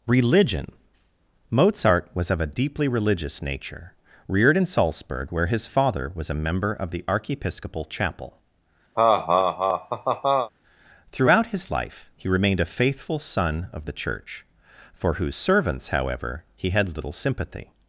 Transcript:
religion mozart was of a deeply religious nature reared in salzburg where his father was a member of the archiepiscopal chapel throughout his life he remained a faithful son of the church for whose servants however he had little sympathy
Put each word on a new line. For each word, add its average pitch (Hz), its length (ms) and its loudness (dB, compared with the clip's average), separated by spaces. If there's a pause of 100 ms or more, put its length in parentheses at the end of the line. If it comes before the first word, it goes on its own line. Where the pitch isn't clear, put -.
religion 123 580 4 (840)
mozart 113 640 4
was 87 160 0
of 85 100 0
a 78 60 0
deeply 143 400 -2
religious 104 520 0
nature 71 540 -8 (340)
reared 113 300 4
in 190 80 4
salzburg 78 640 -2
where 82 160 0
his 107 220 0
father 101 480 -2
was 82 120 -6
a 76 160 -2
member 92 300 0
of 87 160 -6
the 87 180 -8
archiepiscopal 92 760 -4
chapel - 540 -6 (2750)
throughout 180 360 4
his - 220 -6
life - 460 -6
he - 120 -8
remained 92 320 2
a 85 60 2
faithful 139 540 -2
son 85 520 -2
of 76 140 -10
the - 60 -8
church - 520 -10 (480)
for 95 220 0
whose 76 220 -2
servants 139 560 0
however 65 560 -4 (100)
he - 140 -4
had 92 260 0
little 76 160 -6
sympathy - 640 -4 (140)